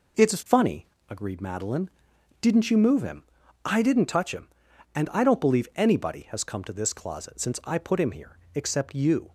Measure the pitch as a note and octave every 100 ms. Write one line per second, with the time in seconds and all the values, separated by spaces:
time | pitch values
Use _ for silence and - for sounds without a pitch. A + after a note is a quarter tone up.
0 | _ - G#3+ F#3+ - B3+ D#3+ D2+ - _
1 | _ G2+ G2+ F#2 G2 F#2 G2 C#3+ F#3 _
2 | _ _ _ _ A#3 A3+ A3 A3 A3 C#4
3 | C3+ D3 _ _ _ _ - G#3+ A#3 B3+
4 | F3+ E3+ F#3 F2 - _ _ _ _ D3
5 | D3+ F#3+ B3+ A#3+ C#3+ B2+ A#2 - A3 D3+
6 | E2 C#2 - A2 - G#2 F#2 G2 G#2+ -
7 | F2+ D#2 - - B2 A#2+ - E3 - F3+
8 | C#3+ D#2+ - _ _ D3 - C#3 C3+ C#3
9 | C#3+ D#3 -